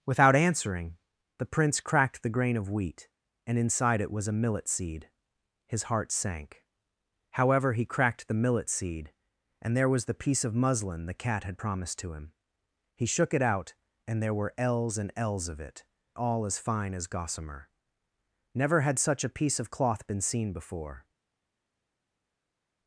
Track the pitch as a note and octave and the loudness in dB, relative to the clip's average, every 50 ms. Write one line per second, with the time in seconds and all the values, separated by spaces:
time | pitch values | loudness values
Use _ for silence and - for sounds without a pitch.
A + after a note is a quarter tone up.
0 | _ - B2+ - C#3 C3+ C3+ C#3+ E3 F3+ E3 - - G#2+ F#2 F2 E2+ E2 E2 _ | _ 0 6 8 8 8 8 8 6 4 2 0 -2 -2 -4 -4 -6 -8 -10 _
1 | _ _ _ _ _ _ _ - B2 - - D#3+ D#3 D3+ C#3+ - - - - D3 | _ _ _ _ _ _ _ -8 -8 -4 2 2 2 2 2 0 -2 2 4 4
2 | C3+ B2 - - - A#2 A2 B2 B2+ B2 A#2+ A2+ G2 G2 G2+ G#2+ F#2+ D#2+ - - | 4 4 0 -4 -6 -2 0 0 2 2 0 0 -2 -2 -2 -2 -2 -4 -6 -10
3 | - _ _ _ _ _ _ _ _ - A#2+ A#2+ A#2 A#2 - - B2+ A#2+ A#2 G#2 | -20 _ _ _ _ _ _ _ _ -2 0 2 2 2 2 2 2 2 2 2
4 | G2+ - - G#2+ G2 A2 G#2+ G#2+ A#2 A#2 G#2 F#2 - - - - F#2 E2+ D#2+ D#2 | 0 -2 -2 -4 -2 -2 0 0 0 0 0 -2 -4 -4 -4 -4 -4 -6 -6 -8
5 | - _ _ _ _ _ _ _ _ _ _ _ _ _ - G#2+ - - A#2+ A2 | -10 _ _ _ _ _ _ _ _ _ _ _ _ _ -6 -6 -2 0 -2 -2
6 | F2+ - - - - G#2 F2 D#2 D2+ - - _ _ _ _ _ _ _ _ _ | 0 -2 -4 -2 -2 -2 -4 -6 -10 -14 -18 _ _ _ _ _ _ _ _ _
7 | _ _ _ _ _ _ - - B2+ C3 C3+ C3+ C3 C3+ A2+ A#2 A#2 - - - | _ _ _ _ _ _ 0 2 4 4 4 4 2 2 0 0 -2 -2 0 2
8 | C3 A#2+ A2+ - - - A2 A2 A#2 B2+ B2 A2 - - - - G2 F2 E2 D#2+ | 2 2 2 -2 -4 -2 0 2 2 2 2 2 0 -2 -4 -4 -4 -4 -6 -6
9 | D#2 - _ _ _ _ _ _ _ _ _ _ - A2+ A#2 B2+ C3 C3 C3 B2 | -10 -12 _ _ _ _ _ _ _ _ _ _ -2 0 2 4 4 4 4 2
10 | - - A2+ _ - C#3+ C3+ - - A#2+ G#2 A#2+ B2+ C3 C3 A#2 G#2+ F#2+ E2+ E2 | 0 -2 -6 _ 0 0 0 2 0 0 2 2 2 2 2 0 -2 -4 -6 -6
11 | E2 E2+ F#2 - - B2 A2 G2+ F#2 G2 F#2 - - G#2+ G2 F#2 F2+ - - - | -6 -6 -8 -4 -2 -2 -2 -2 -4 -6 -8 -6 -4 -4 -4 -4 -4 -6 -8 -8
12 | - F2 D#2+ D2+ D2+ D#2 _ _ _ _ _ _ _ _ _ _ _ _ _ _ | -8 -8 -8 -10 -12 -14 _ _ _ _ _ _ _ _ _ _ _ _ _ _
13 | B2 A2+ - - E3+ - - E3 C3 A#2 G#2 F#2+ E2+ - - _ _ _ _ _ | -2 -2 2 0 2 2 2 2 2 2 2 0 -2 -8 -16 _ _ _ _ _
14 | _ - A2+ A2 A2 A2 G#2+ G#2 G#2 - - - B2+ B2 A#2+ A#2 A#2 A#2 G#2 G#2+ | _ -4 -2 0 0 0 0 0 -2 -4 -2 -2 0 0 2 0 0 -2 -2 -4
15 | G2+ G2 - A2 A#2 G#2+ G#2 G2 F2 F2 D#2 D2 D2+ C2+ _ - - _ _ _ | -4 -6 -4 -4 -2 -2 -2 -4 -4 -6 -8 -10 -12 -14 _ -18 -20 _ _ _
16 | _ _ _ - B2 A#2+ A#2 A#2 G#2+ G2+ - - - - A2+ G#2+ G2+ G2 F#2+ F2+ | _ _ _ -4 -2 0 0 0 -2 -2 -4 -4 -2 -2 -2 -2 -2 -2 -4 -6
17 | E2+ - - F2+ E2+ E2 - - D#2+ D2+ C#2+ C2+ C#2 _ _ _ _ _ _ _ | -6 -6 -6 -6 -4 -6 -6 -8 -8 -10 -10 -14 -16 _ _ _ _ _ _ _
18 | _ _ _ _ _ _ _ _ _ _ _ A#2+ C#3 C#3+ E3+ E3 C3+ D3 C3+ B2+ | _ _ _ _ _ _ _ _ _ _ _ -2 0 2 4 4 4 2 2 2
19 | - D#3 C#3 - - A#2+ _ - D#3 C#3+ - - A#2+ - - - C#3 A#2+ A2 - | 2 0 0 0 -2 -6 _ -2 0 0 0 -2 -4 -8 -2 0 2 2 2 -2
20 | - - G#2 G2 - - - A#2+ A2 G#2 F2 E2 - - F#2 E2+ D#2 D2 C2+ C2 | -4 -4 -4 -2 -2 -2 -2 -2 -2 -2 -4 -6 -8 -8 -8 -8 -8 -10 -12 -16
21 | _ _ _ _ _ _ _ _ _ _ _ _ _ _ _ _ _ _ _ _ | _ _ _ _ _ _ _ _ _ _ _ _ _ _ _ _ _ _ _ _
22 | _ _ _ _ _ _ _ _ _ _ _ _ _ _ _ _ _ | _ _ _ _ _ _ _ _ _ _ _ _ _ _ _ _ _